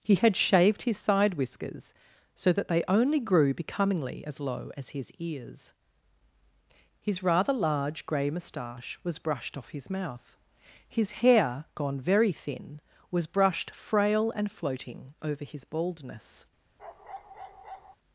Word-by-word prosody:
He 205 Hz, -, +6 dB
had 225 Hz, 0 st, +5 dB
shaved 190 Hz, +3 st, +5 dB
his 235 Hz, -5 st, 0 dB
side 200 Hz, -2 st, +3 dB
whiskers, 130 Hz, -4 st, -6 dB, 0.4 s
so 180 Hz, -, +3 dB
that 200 Hz, -, -2 dB
they 170 Hz, -1 st, +2 dB
only 245 Hz, +11 st, +4 dB
grew 170 Hz, -, +4 dB
becomingly 170 Hz, -3 st, -2 dB
as 150 Hz, -2 st, -9 dB
low 135 Hz, -3 st, -5 dB
as 135 Hz, -2 st, -9 dB
his 140 Hz, -4 st, -8 dB
ears. 155 Hz, -7 st, -8 dB, 1.3 s
His 195 Hz, -3 st, -2 dB
rather 185 Hz, +9 st, +3 dB
large, 155 Hz, -, -1 dB
grey 145 Hz, -2 st, 0 dB
moustache 125 Hz, -7 st, -7 dB
was 170 Hz, -2 st, -3 dB
brushed 145 Hz, -5 st, -4 dB
off 130 Hz, -, -12 dB
his 140 Hz, -4 st, -10 dB
mouth. 180 Hz, -11 st, -7 dB, 0.5 s
His 215 Hz, -3 st, -1 dB
hair, 210 Hz, -, +4 dB
gone 140 Hz, -2 st, -3 dB
very 200 Hz, -, +4 dB
thin, 145 Hz, 0 st, -10 dB, 0.3 s
was 175 Hz, -2 st, +1 dB
brushed 190 Hz, +1 st, +2 dB
frail 215 Hz, +1 st, +2 dB
and 210 Hz, -2 st, -3 dB
floating 135 Hz, -, -7 dB
over 150 Hz, -1 st, -4 dB
his 145 Hz, -1 st, -11 dB
baldness. 160 Hz, -4 st, -7 dB
170 Hz, 130 wpm, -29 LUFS, 140-200 Hz, 1.3 s, He